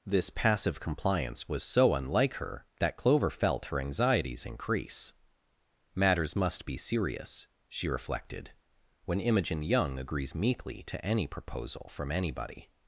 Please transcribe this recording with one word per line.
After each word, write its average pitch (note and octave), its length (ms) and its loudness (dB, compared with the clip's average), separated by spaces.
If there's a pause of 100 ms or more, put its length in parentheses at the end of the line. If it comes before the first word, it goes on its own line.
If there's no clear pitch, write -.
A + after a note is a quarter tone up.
This F#2+ 240 4
passive G#2+ 500 2
compliance D2 680 -2
was C#2+ 160 -2
so B2 320 4
unlike D2 400 2
her - 320 -10 (140)
that E2+ 160 0
Clover B2 340 4
felt D#2 360 0
her C#2 140 -2
anxieties C#2+ 680 0
increase. - 640 -4 (840)
"Matters F2+ 400 4
must F#2+ 300 0
be C2+ 120 -6
serious," - 720 -2 (200)
she - 220 -4
reflected, - 640 -4 (540)
"when F#2 140 0
Imogen F#2+ 440 2
Young D#2+ 360 2
agrees C2+ 360 -2
meekly G#2+ 480 -2
to - 220 -6
any G2+ 220 0
proposal - 600 -6
from C#2+ 220 -6
anybody." D2 600 -4 (180)